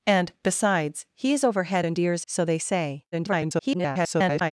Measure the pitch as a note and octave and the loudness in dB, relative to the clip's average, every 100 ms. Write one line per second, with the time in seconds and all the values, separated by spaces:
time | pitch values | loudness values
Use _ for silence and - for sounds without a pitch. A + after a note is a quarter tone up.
0 | - F#3+ F3 _ F#3 - G#3 F#3 D3+ - | 4 2 2 _ -2 0 2 2 -2 -6
1 | - _ B3+ C#4+ B3+ G3+ F3 F#3+ E3+ E3+ | -18 _ 0 2 2 0 0 0 0 0
2 | F3 F3 - - E3 D#3+ - F#3+ D3+ C#3 | 0 0 -4 -2 0 0 -2 -2 -2 -8
3 | _ E3 E3+ F3+ D#3 E3 - A3 D3+ E3 | _ -6 -2 0 0 -2 -2 -2 -2 -2
4 | E3 E3 F#3 D#3 E3 | 0 2 0 0 -2